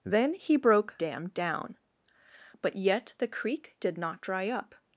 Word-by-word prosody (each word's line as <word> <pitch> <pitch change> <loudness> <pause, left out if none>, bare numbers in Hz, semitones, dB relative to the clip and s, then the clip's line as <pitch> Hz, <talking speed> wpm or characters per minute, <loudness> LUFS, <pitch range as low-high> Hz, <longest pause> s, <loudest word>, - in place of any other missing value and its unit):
Then 235 +9 +3
he 330 -4 +3
broke 220 -6 +5
dam 165 +1 -4
down, 175 -2 -3 0.8
but - - 0
yet 195 +4 +1
the 245 - 0
creek 290 +8 -5
did 175 - -1
not 165 -2 -5
dry 190 +1 -2
up. 250 - -4
210 Hz, 155 wpm, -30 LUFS, 180-250 Hz, 0.8 s, broke